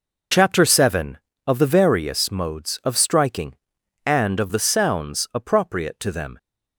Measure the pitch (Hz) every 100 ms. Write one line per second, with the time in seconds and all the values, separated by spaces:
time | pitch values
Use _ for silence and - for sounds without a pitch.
0 | _ _ _ 180 190 - 151 - 131 95
1 | 73 67 _ _ - 127 143 175 190 98
2 | 73 67 - 98 85 78 - - 131 120
3 | - 165 139 - 73 - _ _ _ _
4 | - 147 104 95 98 104 - 220 190 90
5 | 73 73 - 120 - 214 190 92 78 -
6 | 101 85 71 62 _ _ _